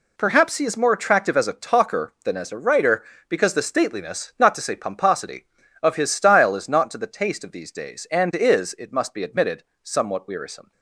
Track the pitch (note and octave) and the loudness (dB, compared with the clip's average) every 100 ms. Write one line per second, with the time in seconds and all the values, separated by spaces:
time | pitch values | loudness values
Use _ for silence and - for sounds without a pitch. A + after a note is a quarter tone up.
0 | _ - G3+ B3+ E4 - C4+ A3 A#3+ G#3 | _ -4 2 2 2 0 -6 0 0 0
1 | - G3+ G3 C#3 G#2+ - - A#3+ A3 F2 | 2 2 4 0 0 -6 0 2 2 -2
2 | D#2 _ - F#2 F2 A2 F#3+ D4 C3+ A2 | -6 _ -6 -6 -8 -4 0 2 4 2
3 | - - _ E3+ G3+ D3 - D#4+ D#4+ G#2+ | -2 -20 _ 0 0 0 0 0 0 -2
4 | E2 F#2 - _ A#3 - - G2+ G#2+ G2+ | -10 -12 -12 _ 2 2 -8 -8 -8 0
5 | G3 F3 - B1+ _ _ _ _ D#3 - | 0 0 -4 -14 _ _ _ _ -2 0
6 | C#3+ - G3 G3 A2+ G2 - D3+ B2 - | -4 2 6 6 6 0 0 0 0 -6
7 | G#2+ - G3+ - F#2 F2 D#2 - C#2+ - | -10 -6 -6 -6 -10 -14 -14 -12 -12 -14
8 | - E3+ F#3 E3 B3 B2+ F2+ - A#2 C3 | -4 -2 0 0 2 2 0 -12 -6 -4
9 | A#2+ G#2+ F2+ - B2 D#2+ _ _ - C#3+ | -4 -6 -6 -2 -2 -4 _ _ -6 -4
10 | A2 F#2+ - F2+ C#2 - - _ | -2 -6 -6 -10 -10 -16 -20 _